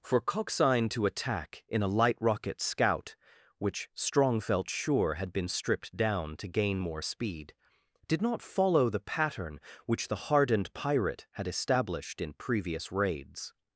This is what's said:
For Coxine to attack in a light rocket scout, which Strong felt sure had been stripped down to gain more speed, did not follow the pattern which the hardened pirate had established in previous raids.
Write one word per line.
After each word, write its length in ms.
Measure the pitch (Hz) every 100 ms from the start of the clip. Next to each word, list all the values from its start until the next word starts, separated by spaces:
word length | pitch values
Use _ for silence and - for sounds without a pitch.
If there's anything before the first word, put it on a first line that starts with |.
For 180 | - 127
Coxine 680 | - 202 214 - 143 123 113
to 160 | 120
attack 580 | 101 - - 98 78 - _
in 120 | 110
a 60 | 98
light 300 | 104 120 -
rocket 400 | 113 107 98 -
scout, 560 | - - 110 78 - - _ - _ _
which 300 | 101 - -
Strong 480 | - - 147 135 113
felt 300 | - 92 95
sure 460 | - - 135 87 78
had 160 | 95
been 160 | 98 90
stripped 480 | - - 101 - 92
down 400 | 110 98 78 78
to 100 | 98
gain 320 | 110 104 95
more 240 | 87 78
speed, 540 | - - 117 80 76 _ _ _ _ _ -
did 160 | 160
not 200 | 233 240
follow 460 | - - 190 165 123
the 120 | 101
pattern 580 | - - 156 - 82 76 - - -
which 220 | 113 -
the 200 | 104 -
hardened 420 | 147 135 107 92
pirate 540 | - 143 143 90 62 -
had 160 | - 90
established 720 | - - 127 101 82 - -
in 140 | 80
previous 580 | - - 113 87 80 -
raids. 600 | 95 98 76 73 80 - _ _